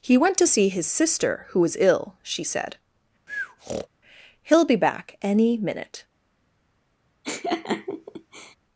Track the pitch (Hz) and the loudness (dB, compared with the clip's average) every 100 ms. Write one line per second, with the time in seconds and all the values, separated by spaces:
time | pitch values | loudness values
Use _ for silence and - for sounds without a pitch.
0 | - 247 339 370 349 226 196 185 160 - | 4 4 4 2 2 4 2 0 -6 0
1 | 320 - 127 - - 190 170 - 190 160 | 0 0 -2 -4 -4 0 0 4 2 2
2 | - _ - - - - - - _ _ | -2 _ -12 -8 -6 -6 -6 -12 _ _
3 | _ _ _ 807 1077 988 - - - _ | _ _ _ -12 -12 _ -10 -10 -10 _
4 | _ - - _ - 320 320 220 156 117 | _ -20 -20 _ 2 4 4 2 2 -2
5 | - - 196 202 226 233 175 - - - | -16 -8 0 2 2 0 -4 -6 -12 -18
6 | _ _ _ _ _ _ _ _ _ _ | _ _ _ _ _ _ _ _ _ _
7 | _ _ - - - - - - - - | _ _ -12 -8 -6 -6 -4 -6 -6 -12
8 | - - _ - - _ _ | -14 -20 _ -20 -20 _ _